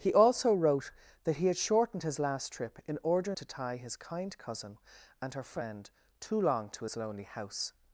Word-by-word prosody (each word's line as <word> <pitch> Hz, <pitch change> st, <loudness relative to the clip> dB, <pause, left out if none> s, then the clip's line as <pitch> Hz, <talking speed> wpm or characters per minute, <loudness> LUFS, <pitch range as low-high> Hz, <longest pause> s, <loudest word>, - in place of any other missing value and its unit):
He 195 Hz, -, +2 dB
also 235 Hz, +3 st, +9 dB
wrote 155 Hz, -8 st, +4 dB, 0.4 s
that 160 Hz, -2 st, +2 dB
he 170 Hz, +6 st, 0 dB
had 180 Hz, -1 st, +4 dB
shortened 215 Hz, 0 st, +3 dB
his 155 Hz, -4 st, -2 dB
last 140 Hz, -2 st, -1 dB
trip 115 Hz, -, -7 dB
in 150 Hz, -1 st, -3 dB
order 180 Hz, +4 st, +2 dB
to -, -, -8 dB
tie 125 Hz, -2 st, -5 dB
his 120 Hz, -2 st, -7 dB
kind 185 Hz, +3 st, -7 dB
cousin 110 Hz, -2 st, -9 dB, 0.4 s
and 130 Hz, +2 st, -6 dB
her 135 Hz, -, -6 dB
friend 105 Hz, -4 st, -8 dB, 0.3 s
too 220 Hz, -1 st, -1 dB
long 110 Hz, -, +2 dB
to -, -, -8 dB
his 110 Hz, -, -5 dB
lonely 105 Hz, -3 st, -6 dB
house. 105 Hz, 0 st, -5 dB
145 Hz, 195 wpm, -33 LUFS, 115-185 Hz, 0.4 s, also